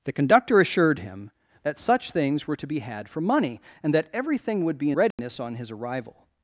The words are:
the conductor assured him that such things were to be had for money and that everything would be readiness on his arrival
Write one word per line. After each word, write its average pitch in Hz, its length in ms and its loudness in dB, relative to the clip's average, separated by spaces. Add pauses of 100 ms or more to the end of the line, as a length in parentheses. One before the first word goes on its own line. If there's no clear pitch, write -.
the 135 80 -6
conductor 208 460 6
assured 165 400 4
him 98 320 -12 (320)
that 147 140 -4
such - 340 0
things 147 380 0
were 151 80 -4
to 143 120 -10
be 151 120 -6
had 107 300 -12
for 160 100 -8
money 180 400 0 (240)
and 151 100 2
that 156 200 2
everything 233 500 -2
would 160 140 -2
be 143 160 -2
readiness 147 460 0
on 117 160 -8
his 117 160 -12
arrival 120 560 -10 (160)